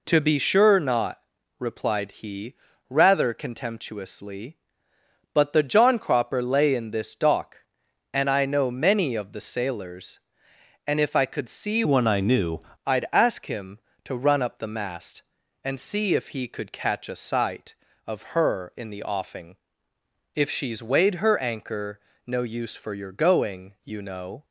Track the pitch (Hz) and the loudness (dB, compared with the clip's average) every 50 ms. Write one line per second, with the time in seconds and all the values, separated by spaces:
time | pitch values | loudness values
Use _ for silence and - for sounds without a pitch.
0 | _ - 170 160 143 151 151 139 - - - 190 208 214 202 185 156 135 123 117 | _ 4 2 4 4 2 0 2 0 2 4 6 6 6 6 4 4 2 0 0
1 | 107 92 - _ _ _ _ _ _ _ _ _ 127 117 - - - 120 107 104 | 0 -2 -4 _ _ _ _ _ _ _ _ _ -6 -6 -6 -2 -2 0 0 0
2 | 101 98 - - - 104 101 98 104 123 _ _ _ _ _ _ _ _ 127 147 | -2 -4 -10 -12 -10 -8 -6 -6 -8 -10 _ _ _ _ _ _ _ _ 4 4
3 | 165 190 196 160 139 120 113 - - 127 117 - - 117 117 113 - - 110 101 | 6 6 6 4 0 -2 -2 -4 -8 -10 -8 -8 -8 -8 -8 -8 -10 -10 -8 -8
4 | 95 - - - 104 101 98 98 107 143 165 _ _ _ _ _ _ _ _ _ | -8 -10 -10 -10 -10 -10 -10 -10 -10 -12 -14 _ _ _ _ _ _ _ _ _
5 | _ _ _ _ _ _ _ 151 147 - - 156 147 127 - 208 240 254 254 226 | _ _ _ _ _ _ _ 2 2 4 4 2 2 6 6 6 6 6 4 2
6 | - - 135 120 120 - - 127 123 123 135 139 156 147 135 120 113 110 107 110 | 2 2 2 2 2 0 -2 -2 0 2 2 4 4 4 2 0 -2 -2 -4 -4
7 | 107 - - _ 156 151 131 90 80 _ - - _ _ _ _ _ _ _ _ | -4 -4 -4 _ 2 2 2 2 -2 _ -20 -20 _ _ _ _ _ _ _ _
8 | _ _ - 135 135 139 135 139 139 135 143 143 135 127 123 127 143 185 214 214 | _ _ -2 0 0 2 2 2 2 2 2 0 0 0 0 0 2 2 4 4
9 | 175 135 117 107 101 101 107 104 - - - 127 123 135 127 104 95 90 90 92 | 2 0 0 -4 -4 -6 -8 -8 -8 -4 -2 -2 -2 -2 -2 -4 -8 -10 -10 -10
10 | - - - - _ _ _ _ _ _ _ _ _ _ _ _ _ - 147 151 | -10 -12 -12 -14 _ _ _ _ _ _ _ _ _ _ _ _ _ -2 0 0
11 | 151 143 - 147 135 - - 147 131 - - - - 208 214 226 226 151 139 127 | 0 2 4 2 2 2 -2 -6 -4 -2 -2 -2 -2 0 0 2 2 4 4 4
12 | 117 113 104 101 95 107 127 117 90 82 82 78 - - - _ _ 139 131 127 | 4 4 2 2 2 2 2 2 2 0 -2 -6 -8 -18 -20 _ _ -2 0 0
13 | - - - 180 226 240 - - - - 127 104 95 95 101 - _ _ _ _ | -2 2 2 4 4 4 2 -4 -6 -6 -6 -6 -6 -10 -16 -18 _ _ _ _
14 | _ - 139 123 127 143 143 143 127 120 _ _ - 107 110 113 104 95 87 85 | _ -8 -6 0 2 2 4 4 0 -2 _ _ -8 -6 -6 -6 -6 -6 -8 -8
15 | - - - - _ _ _ _ _ _ _ _ _ 135 139 131 - - - 208 | -10 -10 -12 -12 _ _ _ _ _ _ _ _ _ -4 -2 0 0 0 0 0
16 | 214 196 160 131 - - - 135 127 - - - 107 95 - - - 120 104 - | 0 2 0 0 -2 -4 -6 -6 -6 -6 -6 -10 -10 -10 -10 -4 -2 -2 -2 -2
17 | - - 92 - - - 139 127 120 101 92 - _ - - _ _ _ _ _ | -6 -10 -8 -6 -4 -2 0 0 0 0 -4 -8 _ -18 -20 _ _ _ _ _
18 | _ - 110 104 - - - 165 160 139 110 95 90 - _ - 117 110 104 101 | _ -10 -10 -8 -10 -2 0 2 2 2 0 -2 -6 -10 _ -10 -10 -10 -8 -8
19 | - - 104 95 92 - - 95 85 85 95 _ _ _ _ _ _ _ _ _ | -6 -4 -4 -4 -4 -6 -12 -14 -14 -14 -20 _ _ _ _ _ _ _ _ _
20 | _ _ _ _ _ _ _ 151 143 - - - 147 123 113 107 117 110 131 156 | _ _ _ _ _ _ _ -2 0 0 0 -2 -2 -2 -4 -6 -4 0 2 2
21 | 185 202 190 160 185 220 214 - 131 120 113 107 _ - 113 104 104 101 104 _ | 2 2 0 0 0 0 2 2 -2 -4 -4 -6 _ -6 -6 -6 -6 -8 -10 _
22 | _ _ _ _ _ - 123 123 123 113 113 120 117 113 - - - 110 101 101 | _ _ _ _ _ -4 -2 -2 -2 -2 -4 -4 -2 -4 -4 -6 -6 -8 -6 -6
23 | 98 95 95 - 151 175 185 156 120 104 95 92 92 95 - _ _ - 107 104 | -8 -10 -4 0 2 4 4 4 2 -2 -4 -8 -14 -18 -20 _ _ -10 -10 -8
24 | 98 98 95 92 92 92 104 139 _ _ | -8 -8 -8 -8 -8 -10 -10 -12 _ _